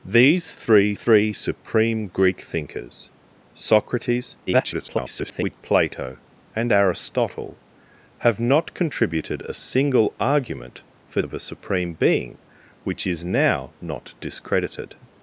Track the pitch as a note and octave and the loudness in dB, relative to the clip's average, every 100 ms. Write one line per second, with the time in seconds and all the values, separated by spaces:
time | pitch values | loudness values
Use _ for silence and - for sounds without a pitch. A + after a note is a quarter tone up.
0 | F#2+ A2 C3 F3+ - - - G#2+ G#2 G2+ | 4 6 6 4 -2 -8 4 6 6 0
1 | - A2 G#2+ G#2 - D#2+ - A2+ A2+ A2 | 4 6 4 -2 -4 -6 -2 0 2 -2
2 | G#2 - F#2+ F2+ - E2+ D2 - A#1+ - | -4 2 2 0 -6 -6 -6 -10 -10 -12
3 | - _ _ _ _ - - G#2+ - A#2+ | -14 _ _ _ _ -10 2 2 2 -4
4 | - B2 - - - B2+ - E2 - - | -2 -2 -4 -10 0 0 0 -8 -4 -6
5 | C2 - E2 - F2+ _ - G2 E2 - | -4 -6 -6 -4 -4 _ 0 2 2 -2
6 | C2 C#2 _ _ _ A2 A#2+ G2+ G2 E2+ | -10 -12 _ _ _ -4 0 2 2 0
7 | - - A2+ - A1+ - _ _ _ _ | -4 -2 -2 -4 -12 -14 _ _ _ _
8 | _ _ A#2+ G#2 A#2 C#3+ - - E3 - | _ _ 0 2 2 2 0 -4 -4 0
9 | G#2 D#2+ - D2 - - - C3 C#3+ B2+ | 0 0 -4 -8 -6 -6 -2 0 2 2
10 | A2 - A2+ D3 A#2+ C#2 B1 - - _ | 2 0 0 0 -2 -10 -10 -16 -20 _
11 | _ G2+ D2 C#2+ - - - F#2+ F2 D#2+ | _ -4 -4 -6 -8 -10 -2 -2 -2 0
12 | D3 C#3 A#1+ - _ _ _ _ - F2+ | 2 2 -2 -14 _ _ _ _ -6 -4
13 | F#2+ E2 E2+ A#2 D3+ D#2 C2 _ E2+ C2+ | -2 -4 -2 0 2 0 -4 _ -8 -8
14 | - - D#2 - - F#2+ F2+ - G#1+ - | -10 -12 -8 -8 -2 -2 -2 -6 -12 -14
15 | - _ | -20 _